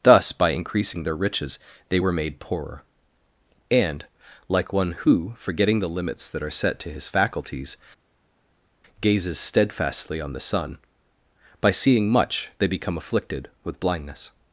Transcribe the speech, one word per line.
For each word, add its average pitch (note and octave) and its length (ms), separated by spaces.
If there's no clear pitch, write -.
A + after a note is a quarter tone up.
Thus A#2 280
by E2+ 200
increasing F2 520
their D#2 120
riches D#2 440
they F2+ 100
were F2+ 160
made D#2 260
poorer; D2 440
and, E2+ 360
like F#2 260
one F#2 260
who, G#2+ 380
forgetting G2+ 440
the F2+ 80
limits F2 400
that D2+ 140
are D2+ 80
set - 300
to E2 100
his D#2 180
faculties, D2 680
gazes F#2 360
steadfastly F2 800
on D2 140
the C2 80
sun, D#2+ 380
by G2+ 120
seeing A2 360
much - 500
they G2 100
become F2+ 280
afflicted - 520
with E2+ 160
blindness. E2 500